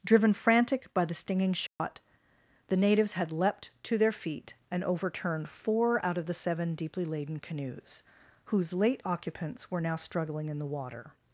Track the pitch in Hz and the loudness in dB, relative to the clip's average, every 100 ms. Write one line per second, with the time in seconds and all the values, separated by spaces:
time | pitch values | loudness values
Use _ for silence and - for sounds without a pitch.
0 | - 220 214 208 - 226 240 254 - - | 6 6 8 4 4 4 4 0 0 0
1 | 165 170 - 185 190 180 - - 160 - | 0 -2 -2 0 2 0 -6 -4 -6 -6
2 | _ _ _ _ _ _ _ 185 202 208 | _ _ _ _ _ _ _ 4 6 6
3 | 214 156 160 160 190 - - _ - 220 | 4 0 -2 2 0 0 -16 _ -4 2
4 | 220 214 165 147 - - _ 180 180 175 | 2 2 -6 -8 -10 -20 _ -4 -2 -2
5 | 185 - 180 160 151 - - 220 233 233 | -2 -4 -4 -4 -6 -6 -2 2 2 2
6 | 180 175 160 170 180 165 170 160 160 - | 0 -2 -4 -4 -2 -2 -2 -4 -6 -6
7 | 165 156 143 156 - 147 135 - - - | -4 -4 -6 -8 -8 -6 -6 -10 -16 -20
8 | _ _ - _ - 208 165 180 214 262 | _ _ -20 _ -2 0 0 2 2 2
9 | 185 175 - - 156 151 - 180 165 160 | -2 -4 -4 -6 -8 -8 -6 -2 -2 -4
10 | - 175 156 151 151 147 147 143 127 120 | -4 -4 -4 -4 -6 -6 -4 -6 -6 -10
11 | 135 _ _ | -16 _ _